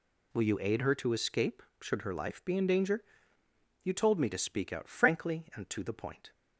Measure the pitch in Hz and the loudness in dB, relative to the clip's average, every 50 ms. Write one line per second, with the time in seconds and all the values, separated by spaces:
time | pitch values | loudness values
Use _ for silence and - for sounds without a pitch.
0 | _ _ _ _ _ _ _ 117 113 107 104 - 95 101 107 120 127 135 139 - | _ _ _ _ _ _ _ 2 2 2 2 2 2 0 0 2 2 0 0 0
1 | - 123 117 110 - - - 120 120 196 - - - _ _ _ - - - 101 | 0 -2 0 0 -2 -2 0 0 0 0 -2 -8 -20 _ _ _ -4 -4 -4 -2
2 | - 101 92 76 78 123 - - _ - 180 196 190 185 185 190 190 185 202 233 | -2 -4 -4 -4 -4 -6 -6 -6 _ -2 0 0 2 2 2 2 2 0 -2 -2
3 | - _ - _ _ _ _ _ _ _ _ _ _ _ _ _ _ 180 185 - | -4 _ -20 _ _ _ _ _ _ _ _ _ _ _ _ _ _ -4 0 2
4 | - 220 214 175 139 101 - 92 - - _ 104 92 - 90 82 - - - - | 4 4 4 4 2 2 2 -2 -4 -2 _ -4 -4 -2 -6 -8 -8 -12 2 4
5 | - 151 165 - - 165 160 160 160 - - 113 95 _ - 110 92 - 110 - | 4 4 4 2 -2 -4 -6 -6 -8 -12 -12 -12 -10 _ -8 -6 -6 -6 -8 -8
6 | - - - - - - _ _ _ _ _ | -10 -12 -12 -12 -20 -20 _ _ _ _ _